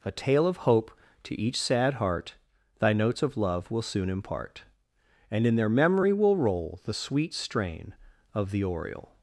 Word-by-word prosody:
A 100 - -5
tale 140 - +3
of 185 0 -1
hope 115 -3 +3 0.3
to - - -8
each 115 +5 -1
sad 130 +1 +2
heart 95 -9 -3 0.4
Thy 110 0 +4
notes 110 +3 +1
of 150 -4 -1
love 90 -4 -2
will 115 0 -2
soon 100 -4 -3
impart; 95 +1 -7 0.7
And 110 +2 0
in 115 -1 +4
their 110 -2 +2
memory 185 - +5
will 200 -1 +4
roll 90 - -1
The 110 - -4
sweet 145 - -2
strain 95 -9 -5 0.4
of 100 -3 -3
the 100 -1 -1
oriole. 90 -5 -7
110 Hz, 175 wpm, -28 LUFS, 100-135 Hz, 0.7 s, memory